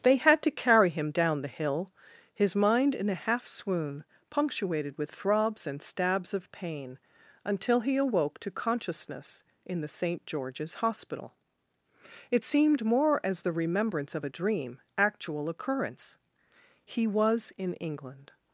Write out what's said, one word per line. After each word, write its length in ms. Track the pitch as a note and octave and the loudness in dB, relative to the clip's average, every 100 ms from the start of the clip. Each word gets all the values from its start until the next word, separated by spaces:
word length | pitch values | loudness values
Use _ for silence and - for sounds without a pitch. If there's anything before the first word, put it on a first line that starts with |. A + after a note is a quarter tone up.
They 120 | B3+ | 4
had 260 | C4 D#4+ D4+ | 6 6 4
to 80 | D4+ | 2
carry 380 | - B3+ A3+ F#3 | 0 6 6 6
him 220 | D3+ D3+ | 2 -2
down 300 | D#3+ E3+ D3+ | 2 2 0
the 60 | C3+ | -4
hill, 420 | - D3+ D3 F#3+ _ - - _ | -4 -2 -2 -4 _ -20 -20 _
his 220 | - G3+ | 0 0
mind 400 | G3+ G3+ A#3 C#4 | 4 4 4 2
in 140 | B3+ G#3 | 2 -2
a 60 | |
half 320 | F3+ - A#3+ - | -2 -2 -2 -4
swoon 560 | - - F3 D3+ C#3+ - _ _ | -10 -2 -2 -2 -6 -14 _ _
punctuated 680 | - D4 - F#3+ D#3 C#3+ - | 0 0 -2 -2 -2 -4 -6
with 140 | D3 | -8
throbs 560 | - G3 G#3+ G#3+ G#3+ - | -4 0 2 2 -2 -8
and 140 | C#3+ | -8
stabs 520 | - - F3+ F#3+ F3+ | -8 -2 0 0 -2
of 180 | G3 - | -6 -8
pain, 460 | - F3 D3+ C3 B2+ _ _ - _ | -10 -8 -8 -10 -14 _ _ -20 _
until 380 | - G3+ - A#3+ | -4 -2 2 2
he 160 | A3+ C4+ | 2 0
awoke 420 | C#4 G3+ D3 - | 2 2 0 -2
to 120 | G3 | -10
consciousness 920 | - A#3 A#3 - E3 - C#3+ - - _ _ | -4 -2 -2 -4 -8 -10 -12 -12 -20 _ _
in 160 | - F3 | -8 -6
the 60 | D3+ | -6
Saint 380 | - F3 F3 | -4 -4 -4
George's 500 | - D3+ C3 B2+ D#3 | -4 -6 -6 -6 -8
Hospital. 580 | - A3+ A3 - - B2+ _ _ _ _ _ _ _ - - - | -2 -2 -2 -10 -10 -10 _ _ _ _ _ _ _ -20 -20 -2
It 140 | B3 | -2
seemed 420 | - C#4+ D4+ D4 | 2 4 6 4
more 340 | A3 A#3+ D4+ D4 | 4 4 4 2
as 180 | F#3+ F#3 | 0 -2
the 100 | F3+ | -2
remembrance 640 | E3 E3 F#3 A3+ E3 C#3+ | 0 0 0 0 -2 -4
of 120 | D#3 | -6
a 60 | C#3 | -6
dream 540 | - F#3+ G3+ B2+ B2+ _ - | -4 -2 -2 -4 -10 _ 0
actual 520 | G#3 - - D3 D3 | 0 0 -8 -4 -6
occurrence. 680 | D#3+ - C4+ C3+ B2 - - _ _ _ _ _ _ | -6 -4 -2 -4 -8 -18 -20 _ _ _ _ _ _
He 220 | _ - A3+ | _ -2 0
was 460 | G#3 A3 A3+ - - | 2 2 2 -4 -6
in 180 | F#3 | -6
England. 580 | - E3+ C#3+ C3+ C3+ C#3 _ _ | -4 -6 -8 -10 -16 -20 _ _